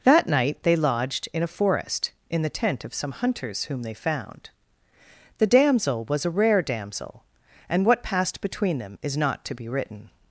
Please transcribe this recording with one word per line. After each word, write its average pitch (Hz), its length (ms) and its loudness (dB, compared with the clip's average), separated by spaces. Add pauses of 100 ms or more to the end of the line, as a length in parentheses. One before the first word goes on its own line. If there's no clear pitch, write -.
That 294 240 6
night 135 360 0
they 170 120 4
lodged 131 580 0
in 165 100 0
a 170 40 -2
forest, - 640 -2 (180)
in 160 140 -2
the 156 60 -2
tent 147 360 -4
of 123 80 -10
some 139 180 -6
hunters 127 540 -4
whom 127 180 -6
they 113 100 -6
found. - 560 -6 (880)
The 220 80 4
damsel 233 580 4
was 143 200 -2
a 175 40 2
rare 202 320 2
damsel, 107 640 -8 (440)
and 190 180 0
what 240 180 4
passed - 380 -2
between 190 360 -2
them 101 240 -10
is 139 160 -4
not 147 280 0
to 135 100 -6
be 117 120 -10
written. 107 440 -6 (200)